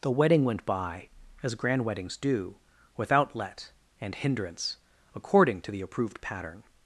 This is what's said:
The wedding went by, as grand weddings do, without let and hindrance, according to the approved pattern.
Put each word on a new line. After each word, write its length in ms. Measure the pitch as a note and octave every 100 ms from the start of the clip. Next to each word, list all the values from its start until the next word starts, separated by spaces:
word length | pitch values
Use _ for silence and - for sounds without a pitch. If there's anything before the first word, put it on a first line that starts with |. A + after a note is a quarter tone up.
The 80 | C#3
wedding 360 | B2+ D#3 E3
went 200 | C3 G#2
by, 440 | - F#2+ F2+ F2 - - - -
as 100 | C3+
grand 320 | A2+ B2 C3
weddings 320 | A2 G2 F2+ -
do, 380 | C#3 B2 F#2 G2 _ _ _ -
without 380 | A#2+ C#3+ C#3
let 360 | A#2 F#2+ - - _ _ _
and 160 | G#2
hindrance, 600 | F#2+ C#3+ A#2+ F2+ - - - _ _ _
according 480 | - - G3+ E3 F#2
to 100 | -
the 100 | G2+
approved 400 | F#2+ - A2+ -
pattern. 420 | - G2 E2+ F2+ - _